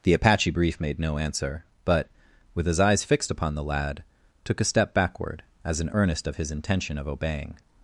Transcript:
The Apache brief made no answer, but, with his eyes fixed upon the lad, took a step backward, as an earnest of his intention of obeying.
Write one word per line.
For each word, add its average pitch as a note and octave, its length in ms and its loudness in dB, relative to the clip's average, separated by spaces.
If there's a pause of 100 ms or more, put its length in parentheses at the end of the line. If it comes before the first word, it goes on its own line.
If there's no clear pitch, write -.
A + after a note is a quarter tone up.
The F2 100 6
Apache F#2+ 380 4
brief E2 280 0
made D2 200 -4
no D#2 180 -2
answer, D2 480 -6 (200)
but, E2 240 2 (460)
with E2+ 100 -2
his E2+ 140 2
eyes G2+ 240 4
fixed - 280 0
upon D2+ 240 -4
the D2 80 -6
lad, C#2+ 400 -4 (400)
took - 160 -4
a A2 60 2
step - 280 2
backward, - 500 -2 (200)
as E2 160 -2
an E2 120 -2
earnest F#2+ 340 2
of D2+ 120 -4
his D#2 140 -4
intention D2+ 460 -2
of C#2+ 100 -6
obeying. C#2+ 500 -6 (260)